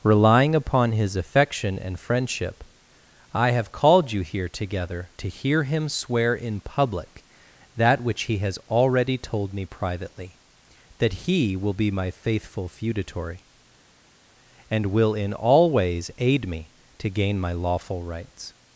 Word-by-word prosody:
Relying 110 +8 +7
upon 130 -6 +2
his 105 -3 0
affection 100 0 +1
and 95 -1 -8
friendship, 125 -1 -3 0.7
I 120 +2 +3
have 120 -4 -1
called 155 -2 +6
you 100 -2 -2
here 90 +1 -5
together 90 -3 -6
to - - -7
hear 140 - 0
him 155 +2 -2
swear 120 -5 +1
in 115 -4 -5
public 110 - -3 0.5
that 115 +1 +5
which 115 -3 -2
he 110 -3 -2
has 95 -2 -3
already 130 +2 +3
told 100 -5 -5
me 100 -1 -6
privately 90 -1 -8 0.6
that - - +1
he 135 - 0
will 100 +2 -2
be 105 +2 0
my 95 -2 -3
faithful 105 -2 -4
feudatory, 90 -5 -6 1.3
and 110 -1 0
will 110 +2 +2
in 105 -1 -3
all 145 +11 +6
ways 90 - 0
aid 125 -3 +2
me 80 -3 -9 0.3
to 110 - -3
gain 100 0 -1
my 90 -1 -3
lawful 90 +1 -4
rights." 85 0 -12
105 Hz, 145 wpm, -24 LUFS, 95-120 Hz, 1.3 s, Relying